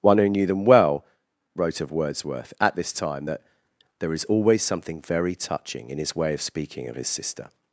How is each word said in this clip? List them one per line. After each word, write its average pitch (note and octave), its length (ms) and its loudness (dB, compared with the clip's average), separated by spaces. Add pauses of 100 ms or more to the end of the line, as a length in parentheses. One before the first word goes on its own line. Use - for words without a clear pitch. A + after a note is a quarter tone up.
One G2+ 160 8
who G2+ 120 4
knew G2 160 2
them F#2+ 200 0
well F#2 400 6 (500)
wrote E2+ 260 -2
of C#2+ 100 -6
Wordsworth D2 680 -6
at G#2 160 2
this E2+ 180 -6
time C#2+ 340 -6
that D2+ 180 -6 (560)
"There D#2+ 140 -4
is D#2+ 120 -6
always A2 380 4
something E2 380 -6
very F2 340 -2
touching - 540 -10
in C#2 100 -8
his D2+ 160 -6
way D#2 180 -2
of D2 80 -6
speaking C#2+ 480 -8
of A#1 60 -12
his B1 140 -8
sister. - 420 -10 (220)